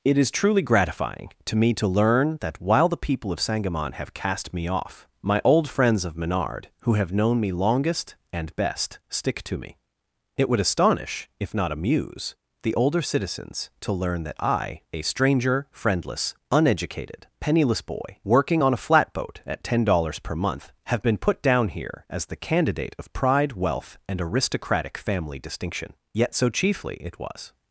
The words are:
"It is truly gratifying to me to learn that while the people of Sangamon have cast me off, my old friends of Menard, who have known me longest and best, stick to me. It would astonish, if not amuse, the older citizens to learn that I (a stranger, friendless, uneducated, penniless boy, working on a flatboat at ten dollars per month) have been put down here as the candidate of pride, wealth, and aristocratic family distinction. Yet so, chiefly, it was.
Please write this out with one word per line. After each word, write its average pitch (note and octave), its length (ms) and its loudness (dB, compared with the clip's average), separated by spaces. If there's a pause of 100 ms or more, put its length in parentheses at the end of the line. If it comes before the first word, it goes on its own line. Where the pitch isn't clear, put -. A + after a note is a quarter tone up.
"It C#3 140 4
is C#3 140 4
truly G3+ 320 4
gratifying F2+ 640 0 (160)
to - 100 -4
me A2+ 200 4
to G#2+ 120 0
learn A#2 540 4
that D#2+ 180 -6
while A2+ 300 4
the - 160 -4
people B2 260 -2
of E2 80 -4
Sangamon F2 540 -2
have - 220 -10
cast - 360 -6
me E2+ 160 -4
off, - 400 -6 (140)
my G#2 220 0
old D3+ 260 4
friends A2+ 360 2
of D#2+ 120 -8
Menard, E2 520 -4 (120)
who A#2+ 120 2
have G2 200 0
known A2+ 260 2
me G#2 120 0
longest A#2+ 640 0 (180)
and D#2+ 220 -6
best, - 420 -4 (120)
stick - 340 -6
to D#2+ 160 -4
me. G#1+ 180 -14 (600)
It C3 120 2
would A#2+ 100 4
astonish, - 680 0 (100)
if - 140 -6
not F#2 180 0
amuse, F2+ 640 -2 (280)
the A#2 100 0
older D3 300 0
citizens - 680 -6 (120)
to - 120 -2
learn F2+ 300 -2
that - 180 -8
I D#2+ 400 -2 (100)
(a D#2 120 -6
stranger, C3 680 0
friendless, - 640 -2 (160)
uneducated, A2+ 800 0 (120)
penniless D3 440 2
boy, - 400 -8
working C#3 400 4
on C3+ 100 4
a A#2 120 -2
flatboat - 640 2
at - 180 -6
ten A#2+ 200 2
dollars E2+ 360 2
per - 140 -8
month) D#2+ 380 -4 (120)
have A2+ 200 -2
been A2 160 2
put - 240 0
down B2+ 280 4
here D#2 380 -10
as - 200 -6
the - 160 -10
candidate A2 560 0
of - 160 -16
pride, C#3 380 2
wealth, F2 440 -2 (100)
and F#2 140 -4
aristocratic F2 800 -2
family D#2+ 400 -4
distinction. - 560 -8 (180)
Yet A2+ 220 0
so, B2 160 2
chiefly, - 500 -2
it E2+ 180 -10
was. - 340 -12 (180)